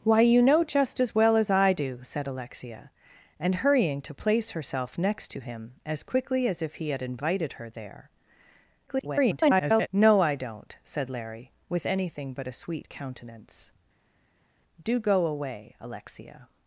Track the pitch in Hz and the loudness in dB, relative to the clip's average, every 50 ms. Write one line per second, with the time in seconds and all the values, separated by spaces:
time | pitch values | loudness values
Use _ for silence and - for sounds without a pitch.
0 | _ 220 220 220 240 240 240 240 240 262 294 330 330 - - 285 277 - - - | _ 4 6 6 6 6 6 6 6 6 6 4 2 2 2 2 2 2 2 0
1 | 254 226 - 214 220 226 226 220 214 208 196 190 196 190 185 160 143 131 127 120 | 0 2 4 4 4 4 4 4 2 2 2 4 4 4 2 0 -2 -4 -6 -6
2 | 123 - - 147 135 139 131 131 120 117 - - - 120 113 - - - _ _ | -4 -2 -2 -2 -2 -4 -6 -8 -10 -8 -8 -10 -8 -8 -12 -14 -16 -20 _ _
3 | _ - - - _ _ _ _ - 180 185 180 - 277 285 269 196 156 139 143 | _ -20 -20 -20 _ _ _ _ 0 0 0 2 2 4 4 4 4 2 0 -4
4 | - - 143 - - 214 214 233 220 - - 165 139 - - 131 127 123 - - | -6 -10 -12 -4 0 0 2 2 0 -2 -4 -4 -4 -2 -2 -2 -4 -4 -4 -2
5 | 175 202 208 - - - - 139 117 135 120 113 110 117 127 _ _ 156 156 147 | -2 -2 0 -2 -4 -6 -6 -8 -8 -10 -10 -10 -12 -14 -16 _ _ -6 -6 -6
6 | - - - 262 254 - 262 262 254 233 175 - 170 147 - - 160 151 143 131 | -6 0 -2 -2 0 0 -2 0 0 0 -2 -2 -4 -6 -6 -6 -4 -4 -4 -4
7 | 131 123 127 117 139 160 185 190 170 135 - - 117 113 - 117 107 101 - - | -4 -6 -6 -4 -4 -2 -2 -2 -4 -6 -6 -12 -14 -12 -12 -12 -14 -14 -16 -18
8 | - _ _ _ _ _ _ _ _ _ _ _ _ _ _ _ _ _ - 269 | -20 _ _ _ _ _ _ _ _ _ _ _ _ _ _ _ _ _ -4 -4
9 | - 143 143 285 277 226 175 - 320 294 196 185 - 240 220 220 180 - - 196 | -4 -2 0 2 2 2 2 4 4 4 4 4 4 2 2 2 2 0 2 4
10 | 214 220 214 196 175 151 143 131 135 117 110 104 - _ - _ _ - - 156 | 6 6 6 6 4 2 0 -2 -6 -8 -8 -12 -14 _ -20 _ _ -6 -4 -4
11 | 135 123 127 123 113 113 113 113 127 _ _ _ _ _ 175 175 - - 190 190 | -4 -4 -6 -8 -8 -8 -10 -12 -14 _ _ _ _ _ -4 -2 -2 -2 -2 -2
12 | 190 170 - - 139 135 127 139 131 127 127 - - - 170 151 - - - - | -2 -4 -6 -8 -10 -8 -8 -8 -8 -6 -6 -6 -6 -6 -8 -8 -8 -12 -14 -10
13 | 139 131 127 - 120 117 117 113 101 - - - - - _ _ _ _ _ _ | -10 -8 -8 -10 -12 -14 -16 -18 -14 -12 -12 -12 -12 -14 _ _ _ _ _ _
14 | _ _ _ _ _ _ _ _ _ _ _ _ _ _ _ - - 220 240 247 | _ _ _ _ _ _ _ _ _ _ _ _ _ _ _ -8 -2 -2 -2 0
15 | 214 208 202 185 170 160 151 143 147 135 117 104 104 101 - _ - 120 117 104 | 2 2 2 4 2 0 0 -2 -4 -6 -6 -10 -14 -18 -18 _ -12 -10 -10 -10
16 | _ - - - 117 123 123 - 123 _ _ _ _ | _ -10 -10 -10 -12 -16 -18 -20 -20 _ _ _ _